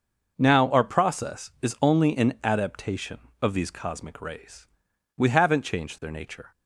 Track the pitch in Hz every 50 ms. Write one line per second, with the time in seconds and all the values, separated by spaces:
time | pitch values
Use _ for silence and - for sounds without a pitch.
0 | _ _ _ _ _ _ _ - 131 135 143 135 131 123 131 131 117 - - 180
1 | 185 185 - - - - - - - - _ _ - 117 - _ - 147 156 160
2 | 160 151 - - 117 123 - _ - 110 110 104 101 92 - - - 107 98 95
3 | - - - - - - _ _ - 104 98 95 87 - - - - 90 80 -
4 | - 80 - - - - 78 - - - - - - _ _ _ _ _ _ _
5 | _ _ _ - 123 123 117 156 175 160 156 143 123 - - 90 80 76 - -
6 | - 78 78 78 78 - - - - - _ _ _